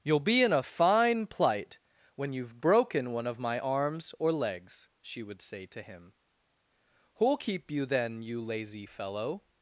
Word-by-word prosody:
"You'll 150 0 +3
be 225 - +5
in 245 - +6
a 135 - +4
fine 220 - +4
plight 105 - 0 0.4
when 140 0 -5
you've 120 -2 -9
broken 175 - +4
one 115 +1 -4
of 120 0 -5
my 120 0 -2
arms 145 +4 -2
or 160 +1 +3
legs," 90 - -5
she 115 - -9
would 105 -3 -13
say 95 - -4
to - - -12
him. 90 +1 -19 1.0
"Who'll 265 +6 +3
keep 185 - -6
you 140 -2 -2
then, 120 -4 -1
you 115 +1 -7
lazy 110 -2 -7
fellow?" 105 - -7
130 Hz, 170 wpm, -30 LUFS, 115-165 Hz, 1.0 s, in